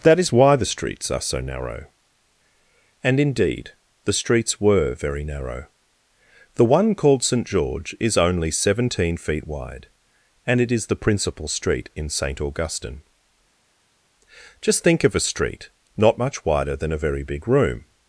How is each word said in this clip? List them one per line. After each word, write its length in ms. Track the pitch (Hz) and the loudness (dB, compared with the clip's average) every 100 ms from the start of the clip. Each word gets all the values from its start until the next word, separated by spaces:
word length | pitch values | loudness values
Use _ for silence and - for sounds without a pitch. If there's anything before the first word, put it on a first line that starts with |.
That 160 | 160 165 | 6 6
is 140 | 180 | 4
why 220 | 117 139 | 6 6
the 160 | 143 104 | 6 0
streets 400 | - 60 - - | -4 -8 -8 -6
are 100 | 64 | -6
so 180 | - 65 | -4 -6
narrow." 460 | 65 64 62 57 - _ _ _ _ _ _ _ _ _ _ _ | -6 -8 -8 -10 -16 _ _ _ _ _ _ _ _ _ _ _
And 160 | 131 131 | 0 2
indeed 520 | 147 120 85 58 - _ _ _ | 2 2 0 0 -12 _ _ _
the 80 | - | -4
streets 460 | 101 - 117 113 - | -4 2 2 2 0
were 360 | 104 98 71 | 4 4 2
very 280 | 62 76 71 | -4 -6 -6
narrow. 440 | 73 71 64 62 - _ _ _ _ _ _ _ _ | -8 -8 -8 -10 -14 _ _ _ _ _ _ _ _
The 100 | - | 0
one 300 | 117 156 220 | 4 4 2
called 280 | 196 147 135 | 2 2 2
Saint 220 | - 123 | 2 -2
George 500 | 90 95 67 71 - - | 0 -2 -2 -6 -10 -4
is 180 | 117 98 | 0 2
only 320 | 87 90 80 | 2 2 -2
seventeen 640 | - 101 101 123 - 85 85 | 0 0 0 -2 0 -2 -2
feet 280 | - 78 | -4 -6
wide, 420 | - 73 64 64 - _ _ _ _ _ | -6 -10 -10 -16 -20 _ _ _ _ _
and 140 | - 123 | -2 0
it 120 | 120 | 0
is 160 | 120 - | -2 -2
the 160 | 101 | -2
principal 440 | - 101 - - 78 | 0 0 -2 -6 -8
street 440 | - 95 67 - | -6 -2 -4 -6
in 140 | - 76 | -10 -8
Saint 320 | - 69 69 | -4 -6 -4
Augustine. 600 | 73 73 78 - 60 65 _ _ _ _ _ _ _ _ _ _ _ _ _ - - _ | -6 -6 -6 -8 -10 -16 _ _ _ _ _ _ _ _ _ _ _ _ _ -20 -20 _
Just 220 | - 208 | 0 2
think 180 | 175 165 | 2 4
of 140 | 139 87 | 2 2
a 40 | |
street 500 | - - 64 - - _ _ - | -4 -4 -4 -6 -18 _ _ 4
not 220 | 107 - | 4 4
much 280 | 127 - - | -4 -4 0
wider 300 | 73 69 69 | 0 0 -4
than 160 | 80 | -4
a 140 | 78 76 | -2 -2
very 180 | 69 | -4
big 240 | 69 71 107 | -6 -8 0
room. 380 | 139 90 58 - _ | 2 2 -2 -14 _